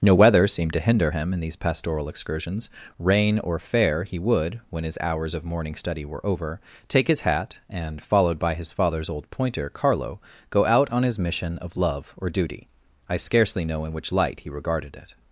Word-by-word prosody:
No 100 -2 +8
weather 105 +1 +8
seemed 80 -4 +3
to - - +1
hinder 110 -10 +3
him 80 +4 -3
in 90 - -2
these 80 0 -4
pastoral 80 -2 -2
excursions: 85 +8 -5 0.3
rain 105 +4 +3
or 85 -4 -3
fair, 80 +2 +1
he 95 -3 -7
would, 100 0 0
when 80 -2 -6
his 80 0 -2
hours 80 0 -2
of 85 -1 -5
morning 85 -2 -5
study 80 -2 -3
were 75 - -10
over, 85 -5 -3 0.3
take - - +3
his - - +5
hat, - - -1
and, 80 -3 -8
followed 90 -6 +3
by 85 +1 0
his 80 -1 +1
father's 80 -4 -1
old 75 -1 -7
pointer, 115 - -3
Carlo, - - -1 0.3
go 100 - +4
out 120 +4 +4
on 125 +1 +1
his 125 -3 +1
mission 85 -1 -2
of 85 -1 -11
love 80 -6 -2
or - - -4
duty, - - -4 0.4
I - - 0
scarcely 110 -7 +5
know 80 -1 -4
in 80 - -8
which 80 - -5
light - - 0
he 75 - -11
regarded 75 0 -4
it. - - -20
85 Hz, 205 wpm, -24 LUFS, 80-95 Hz, 0.4 s, No